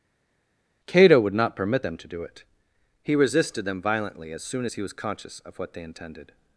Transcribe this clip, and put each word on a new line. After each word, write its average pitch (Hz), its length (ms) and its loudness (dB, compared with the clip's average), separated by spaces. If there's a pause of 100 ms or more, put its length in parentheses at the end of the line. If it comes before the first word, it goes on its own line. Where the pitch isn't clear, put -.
(880)
Cato 175 340 8
would 101 140 0
not 113 220 0
permit 104 280 -2
them 82 160 -8
to - 100 -20
do 85 140 -10
it. - 220 -16 (580)
He 151 140 -2
resisted 139 480 2
them 95 180 -6
violently 92 500 -4
as 80 120 -12
soon 127 220 -6
as 113 100 -6
he 107 80 -8
was 95 100 -8
conscious - 480 -10
of - 180 -20
what 90 160 -10
they 87 80 -12
intended. 80 500 -16 (240)